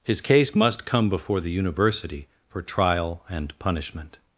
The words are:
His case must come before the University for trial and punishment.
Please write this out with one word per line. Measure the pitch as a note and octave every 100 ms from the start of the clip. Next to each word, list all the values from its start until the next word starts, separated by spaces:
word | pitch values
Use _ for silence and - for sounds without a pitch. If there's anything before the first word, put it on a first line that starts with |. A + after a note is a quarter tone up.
His | - G#2+
case | - C#3 C#3
must | G#2+ A#2 -
come | - A#2+ G#2
before | F#2 - G2
the | E2+
University | F2+ F#2+ E2 G#2+ G#2+ D2+ D2 D2 _ _
for | F#2+
trial | F2 - F#2 F2 E2+ E2+ -
and | E2+ C#2+ -
punishment. | F#2+ D#2+ - E2 D#2 - _